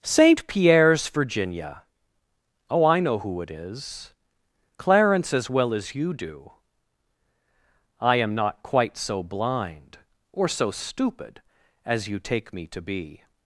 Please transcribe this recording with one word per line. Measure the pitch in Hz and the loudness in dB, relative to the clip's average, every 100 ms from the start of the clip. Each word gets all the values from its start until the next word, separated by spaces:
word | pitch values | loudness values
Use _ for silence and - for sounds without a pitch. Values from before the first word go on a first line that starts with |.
"Saint | - - 320 320 - | 2 6 8 6 2
Pierre's | 202 175 165 160 160 - | 4 6 8 6 4 0
Virginia! | 151 131 107 92 85 76 73 _ _ _ _ _ _ _ _ _ | -4 -2 -2 -4 -6 -10 -14 _ _ _ _ _ _ _ _ _
Oh, | 170 | 2
I | 156 170 | 4 4
know | 170 110 | 0 -2
who | 101 87 | -4 -8
it | 80 | -8
is, | 78 87 120 - - - _ _ _ _ _ _ _ | -10 -12 -12 -14 -16 -18 _ _ _ _ _ _ _
Clarence, | - 196 214 190 - | 4 4 6 2 0
as | 135 117 | -4 0
well | 131 123 | 0 0
as | 110 95 | -2 -6
you | 131 170 | -6 -6
do. | 160 80 73 71 _ _ _ _ _ _ _ _ _ _ _ _ _ _ _ | -6 -10 -12 -20 _ _ _ _ _ _ _ _ _ _ _ _ _ _ _
I | 120 | 0
am | 123 110 | 2 0
not | 107 104 - | -2 -4 -6
quite | - 131 117 - | -2 0 0 -4
so | - 98 | -6 -6
blind, | 87 98 117 131 92 78 67 - _ _ _ | -6 -6 -4 -4 -6 -12 -20 -20 _ _ _
or | 190 180 | -4 -4
so | - 113 | -2 -4
stupid, | - - - 262 - 58 - _ _ _ _ | -4 -12 -4 -6 -6 -18 -18 _ _ _ _
as | - 117 101 | -6 -6 -4
you | 101 | -8
take | - 117 - | -4 -6 -6
me | 95 80 | -14 -12
to | 92 | -12
be." | 87 98 78 73 _ _ | -8 -8 -10 -18 _ _